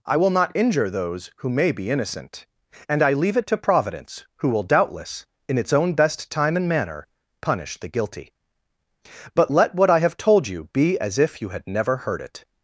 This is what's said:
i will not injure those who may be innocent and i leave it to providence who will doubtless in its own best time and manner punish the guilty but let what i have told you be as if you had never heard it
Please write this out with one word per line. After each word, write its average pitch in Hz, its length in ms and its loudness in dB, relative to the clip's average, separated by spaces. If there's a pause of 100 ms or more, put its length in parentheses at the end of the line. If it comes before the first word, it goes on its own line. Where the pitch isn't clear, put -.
i 135 100 0
will 185 140 4
not 180 240 2
injure 175 340 2
those 90 480 -4
who 131 140 -6
may 151 200 2
be 98 200 -4
innocent 101 560 -6 (420)
and 151 140 2
i 139 100 4
leave 185 240 0
it 240 80 0
to 226 120 0
providence 98 680 -2 (120)
who 147 120 0
will 110 140 0
doubtless 98 640 0 (200)
in 131 120 0
its 110 120 -2
own 165 220 2
best 156 380 0
time 156 260 0
and 180 100 -2
manner 92 380 -4 (340)
punish 95 400 -4
the - 80 -10
guilty 104 460 -6 (1000)
but 165 160 4
let 160 260 2
what 185 140 4
i 170 100 4
have 160 160 0
told 202 320 2
you 85 240 -10
be 165 280 0
as 104 200 -4
if 156 220 0
you 104 80 -8
had 90 180 -10
never 107 300 -2
heard 101 240 -6
it - 240 -16 (180)